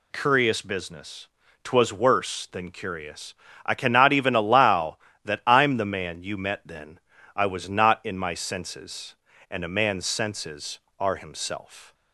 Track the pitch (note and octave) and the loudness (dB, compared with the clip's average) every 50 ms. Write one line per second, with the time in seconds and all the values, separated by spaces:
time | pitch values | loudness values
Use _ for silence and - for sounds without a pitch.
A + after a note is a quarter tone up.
0 | _ _ - - - D3 C#3 C3 B2 A2+ G#2+ - - G2+ G#2 F#2 - - E2+ D2 | _ _ -12 -4 0 2 4 4 4 2 0 -2 -6 -6 -8 -8 -8 -10 -16 -16
1 | C2+ - - - - _ _ _ _ _ _ _ _ - - B2 A#2 - - F2+ | -18 -18 -18 -18 -20 _ _ _ _ _ _ _ _ 2 4 4 4 4 0 2
2 | A2+ C3 A#2 F#2 - - - - - _ - F#2+ F2+ F2 - - - F#2+ F2 D#2+ | 4 4 4 4 0 -6 -10 -10 -12 _ -10 -12 -12 -12 -12 -10 -10 -8 -8 -8
3 | D2+ D2+ D2+ - - - - _ _ - - - - - A2 - - B2 A#2+ B2 | -12 -14 -16 -16 -18 -18 -20 _ _ -20 -20 -12 -6 -6 -4 -2 0 4 6 6
4 | C3 C#3 C#3+ C#3+ B2 C3 B2 A2+ G#2 G#2 A#2+ C3+ C3 A2+ G2 F2 D#2+ D#2 - _ | 6 6 6 4 2 2 2 2 2 6 6 6 6 6 4 2 0 -4 -8 _
5 | _ _ _ _ _ - G#2 - _ B2 A#2+ C3 D3 C#3+ C3+ A2+ G#2+ G2+ G2 F#2+ | _ _ _ _ _ -6 -6 -2 _ 6 6 6 6 4 2 0 0 -2 -2 -4
6 | F2+ F2 E2+ E2+ F2 G2 G#2 G2 F#2+ G2 G2+ - _ - E2+ D2+ D2+ D2+ E2+ _ | -4 -6 -8 -8 -8 -8 -8 -4 -4 -4 -4 -4 _ -16 -14 -14 -14 -16 -20 _
7 | _ _ _ - - - _ G2+ G2+ G2+ F#2 F2+ E2+ F#2+ G2 G#2 A2 A2+ G#2+ - | _ _ _ -20 -20 -12 _ -2 -2 0 -2 -6 -6 -4 2 4 4 4 4 2
8 | - A2 F#2+ F#2 F#2 F2 E2+ - - - G#2+ F#2 E2+ - - - - F2 - - | -2 -8 -6 -4 -6 -6 -6 -8 -8 -8 -8 -8 -8 -10 -14 -14 -16 -16 -14 -14
9 | - - - _ _ _ _ _ - _ G2 F#2 F2+ E2+ F#2 G#2 A2 G#2+ G2 F#2 | -16 -16 -20 _ _ _ _ _ -16 _ -8 -8 -6 -4 -2 0 0 0 0 -2
10 | E2+ - - - A2+ G#2+ G#2 - - D#2+ D2+ D2 - - - - _ _ _ _ | -4 -6 -4 -4 -4 -4 -4 -8 -12 -12 -14 -12 -12 -14 -14 -16 _ _ _ _
11 | G2 G2 F2+ D#2 - D2+ D2 - - - D#2+ - - _ - - - - _ _ | -4 -2 -2 -4 -8 -16 -12 -10 -8 -8 -8 -10 -12 _ -20 -20 -20 -20 _ _
12 | _ _ | _ _